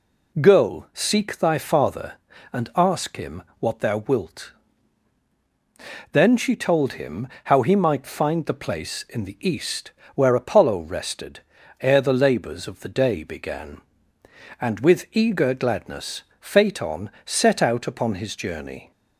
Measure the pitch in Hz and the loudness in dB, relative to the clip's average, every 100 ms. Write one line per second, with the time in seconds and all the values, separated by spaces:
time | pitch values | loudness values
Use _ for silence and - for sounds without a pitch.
0 | _ _ _ 160 143 185 104 80 - - | _ _ _ 4 8 8 4 -4 -16 -8
1 | - 214 208 - 165 156 - 156 113 - | -2 0 -2 -2 0 0 0 2 2 -2
2 | - - _ - - 123 113 - 185 170 | -12 -16 _ -20 -10 -8 -4 2 2 0
3 | - - 78 80 - _ 113 - 113 107 | -8 -10 -12 -12 -18 _ -6 -2 -2 -2
4 | 104 131 87 - - _ _ _ _ _ | 0 -2 -2 -16 -20 _ _ _ _ _
5 | _ _ _ _ _ _ _ _ - - | _ _ _ _ _ _ _ _ -18 -18
6 | - 143 196 247 - 226 - 165 135 - | -2 4 4 4 0 -2 0 0 0 -4
7 | 65 80 131 - - 139 120 202 165 139 | -10 -10 -10 -14 2 2 4 4 4 0
8 | - - 151 165 156 127 - 85 - - | -4 -2 0 0 -4 -6 -6 -6 -8 -12
9 | - 120 95 - 190 127 - - - _ | -8 -8 -8 -6 -4 -4 -8 -10 -12 _
10 | - - 131 123 - 214 151 95 80 85 | -12 2 2 2 4 4 4 0 -6 -8
11 | - - 71 - _ _ - _ 131 139 | -8 -10 -14 -18 _ _ -20 _ 4 4
12 | 131 127 139 117 80 78 - 92 - 92 | 4 2 2 2 -4 -10 -12 -12 -8 0
13 | 131 90 76 76 - 71 73 71 _ _ | 0 0 -8 -12 -10 -10 -12 -18 _ _
14 | _ _ _ - - - 120 101 147 175 | _ _ _ -20 -20 -6 -4 0 2 2
15 | - 220 226 185 131 127 127 101 - 71 | 0 -2 0 0 0 0 -2 -2 -6 -12
16 | - - _ _ - 202 214 - 85 80 | -10 -14 _ _ 2 2 2 -2 -8 -6
17 | 101 - - - 170 185 139 120 - 127 | -10 -14 -8 0 2 2 0 0 -6 -4
18 | 120 92 104 - 98 80 69 65 - _ | -4 -2 -8 -8 -8 -8 -10 -14 -18 _
19 | _ | _